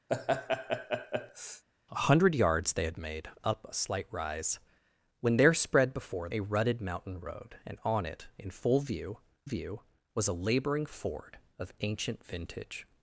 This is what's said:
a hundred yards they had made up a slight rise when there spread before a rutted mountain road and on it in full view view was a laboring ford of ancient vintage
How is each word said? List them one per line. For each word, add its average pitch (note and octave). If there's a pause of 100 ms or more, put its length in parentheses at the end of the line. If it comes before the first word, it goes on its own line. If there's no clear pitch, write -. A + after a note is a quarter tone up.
(1900)
a -
hundred E3
yards E2
they F2
had D#2+
made D#2 (140)
up A2
a -
slight G2
rise D#2+ (640)
when A#2
there D#3
spread C3+
before E2+
a A2
rutted G#2+
mountain F#2
road -
and -
on A2
it -
in F#2+
full B2+
view G2+ (220)
view F#2 (320)
was G#2
a G2
laboring C3+
ford - (220)
of F#2+
ancient G#2+
vintage - (140)